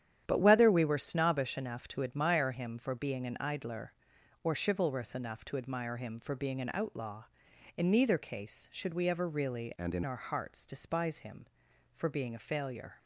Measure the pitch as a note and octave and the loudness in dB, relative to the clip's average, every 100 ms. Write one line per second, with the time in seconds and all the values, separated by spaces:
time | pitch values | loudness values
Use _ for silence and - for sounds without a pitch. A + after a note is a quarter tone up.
0 | _ _ - - F#3+ G#3+ A#3 F3 D3+ D3 | _ _ -2 6 8 10 8 8 4 2
1 | - E3 E3 C#3+ C3 - C3 A#2+ - - | 0 2 2 2 -2 -4 -6 -8 -6 -4
2 | B2+ D3 D#3 E3+ C3 A#2+ A#2+ A#2 - B2 | -2 0 2 2 2 -2 -6 -6 -4 -2
3 | C#3+ C3 B2 A#2 D3 D3 B2 A2+ A#2 _ | -2 -2 -4 -4 -4 -4 -4 -6 -8 _
4 | _ _ _ _ E3 D#3 - G3 E3+ C3 | _ _ _ _ -2 0 0 2 2 2
5 | A#2 C3 A#2+ A2 - C#3 B2 C3 A#2+ A#2+ | -2 -4 -4 -6 -4 -4 -2 -4 -4 -4
6 | B2 A2+ - C3 C#3 C3 B2+ F#3 A3 - | -6 -6 -6 -4 -2 -2 -2 -2 -4 -4
7 | A2 G#2 - _ - - - - F3 G#3+ | -8 -8 -14 _ -20 -20 -14 0 4 6
8 | B3+ E3+ - G#3 G3+ - - - F#3 E3 | 6 2 0 -8 -8 -10 -8 -6 -4 0
9 | F3 F3 F3 D3 C3+ A#2+ A#2 - F2 F2 | 0 0 -2 0 -2 -2 -6 -4 -2 0
10 | G#2+ B2+ - C#3+ F2+ - - C#3 - E3+ | -2 -4 -4 -4 -4 -8 -6 -6 -2 -2
11 | E3 D3+ G#2 G2 A#2 _ _ _ _ - | -2 -4 -10 -14 -18 _ _ _ _ -4
12 | D#3+ C#3+ B2 A#2 - D3+ C#3 A#2+ - - | -2 -2 -4 -6 -4 -2 -2 -6 -10 -16